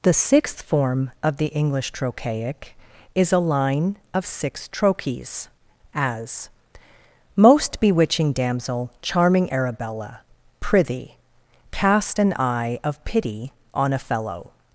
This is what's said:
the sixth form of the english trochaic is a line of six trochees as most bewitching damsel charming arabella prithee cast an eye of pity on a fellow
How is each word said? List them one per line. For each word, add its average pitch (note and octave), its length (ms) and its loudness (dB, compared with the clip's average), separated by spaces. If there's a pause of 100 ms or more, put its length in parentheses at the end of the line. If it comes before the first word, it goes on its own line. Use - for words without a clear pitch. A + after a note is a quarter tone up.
the F3+ 100 4
sixth - 500 2
form C3 480 0 (100)
of D3+ 160 -2
the D3+ 100 -2
english D3 440 -2
trochaic A#2+ 840 -6 (380)
is F#3 180 2
a F#3 60 4
line D3+ 600 0 (180)
of F#3 100 -2
six - 420 -8
trochees C3 800 -2 (460)
as A#2 560 -6 (840)
most B3 440 6
bewitching E3 540 2
damsel B2 560 -4 (140)
charming F3+ 500 2
arabella A2+ 720 -6 (400)
prithee - 560 0 (540)
cast G3+ 480 0
an G3+ 160 4
eye A#2+ 500 -2
of D3 220 -4
pity A#2+ 480 -4 (200)
on C#3 200 0
a C3 40 -2
fellow A2 540 -6 (240)